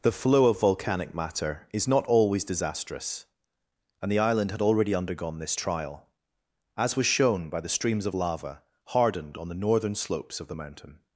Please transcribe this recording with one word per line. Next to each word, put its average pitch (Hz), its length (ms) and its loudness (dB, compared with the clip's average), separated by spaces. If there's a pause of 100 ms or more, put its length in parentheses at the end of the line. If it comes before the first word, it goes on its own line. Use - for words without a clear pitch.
The 117 80 6
flow 131 360 4
of 110 120 2
volcanic 95 540 2
matter 80 580 -6
is 107 160 -2
not 135 200 2
always 104 360 4
disastrous, - 840 -6 (720)
and 101 100 -2
the 104 60 4
island 107 320 4
had 95 100 -6
already 104 360 4
undergone 85 420 -4
this 80 180 -4
trial, 76 540 -6 (720)
as 120 180 0
was 131 100 0
shown 98 440 2
by 85 100 -4
the 82 80 -8
streams 107 380 -2
of 95 100 -2
lava 80 480 -4 (220)
hardened 92 520 0
on 82 120 -8
the 87 80 -8
northern 104 400 0
slopes - 420 -6
of 80 80 -10
the - 80 -10
mountain. 73 460 -14 (160)